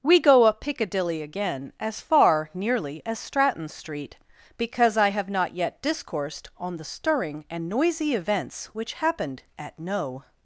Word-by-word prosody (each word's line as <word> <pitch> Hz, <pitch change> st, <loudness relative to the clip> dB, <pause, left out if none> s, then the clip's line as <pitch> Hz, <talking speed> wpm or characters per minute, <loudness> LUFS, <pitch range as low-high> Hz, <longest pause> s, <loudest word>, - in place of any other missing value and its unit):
We 345 Hz, +5 st, +8 dB
go 275 Hz, -6 st, +9 dB
up 220 Hz, -1 st, +4 dB
Piccadilly 195 Hz, -, -2 dB
again 150 Hz, -4 st, -5 dB
as 220 Hz, 0 st, -4 dB
far, 155 Hz, -, +5 dB
nearly, 180 Hz, -, -2 dB
as 225 Hz, 0 st, -4 dB
Stratton 275 Hz, -, +1 dB
Street, 145 Hz, -2 st, -10 dB, 0.4 s
because 235 Hz, -1 st, +2 dB
I 205 Hz, -2 st, +6 dB
have 200 Hz, -1 st, -3 dB
not 185 Hz, -3 st, 0 dB
yet 175 Hz, -1 st, -3 dB
discoursed 160 Hz, -, -4 dB
on 180 Hz, -1 st, -6 dB
the 160 Hz, -, -11 dB
stirring 160 Hz, -, -2 dB
and 170 Hz, 0 st, -6 dB
noisy 305 Hz, -, +1 dB
events 205 Hz, -1 st, -3 dB
which 225 Hz, +1 st, -6 dB
happened 315 Hz, -, -2 dB, 0.2 s
at 150 Hz, -, -11 dB
No. 160 Hz, -7 st, -5 dB
200 Hz, 155 wpm, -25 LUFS, 160-245 Hz, 0.4 s, go